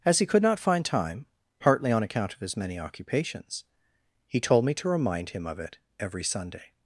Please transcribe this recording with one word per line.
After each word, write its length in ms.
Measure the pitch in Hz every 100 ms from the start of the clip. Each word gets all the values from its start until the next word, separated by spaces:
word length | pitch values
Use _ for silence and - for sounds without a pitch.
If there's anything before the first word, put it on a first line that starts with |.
As 160 | 175 170
he 60 |
could 160 | 185 208
not 180 | 220 214
find 240 | - 175
time, 440 | 160 120 82 92 - _ _ _
partly 320 | 143 135 131
on 100 | 113
account 320 | 107 120 98
of 60 | -
his 180 | 95 -
many 220 | 95 87
occupations, 840 | 80 - 92 131 165 - - - _ _ _ _ _ _ _
he 120 | 127
told 260 | - 120
me 80 | 127
to 140 | 147 180
remind 400 | 175 120 87 90
him 160 | 98
of 140 | 82 80
it 180 | 82 - _ -
every 240 | 98 92
Sunday. 480 | 85 104 90 - - _